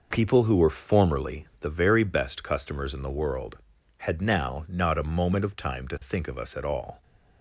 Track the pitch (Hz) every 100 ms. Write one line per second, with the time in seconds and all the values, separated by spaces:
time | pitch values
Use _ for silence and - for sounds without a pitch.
0 | _ - 110 127 110 98 80 - - 104
1 | 92 69 67 73 - _ 78 78 92 113
2 | 104 80 65 - - 71 - 71 69 67
3 | 67 71 76 65 58 - _ _ _ _
4 | - 82 104 95 65 67 78 90 87 76
5 | 73 82 90 101 101 - - 64 65 73
6 | - 95 69 64 64 - 71 71 - -
7 | _ _ _ _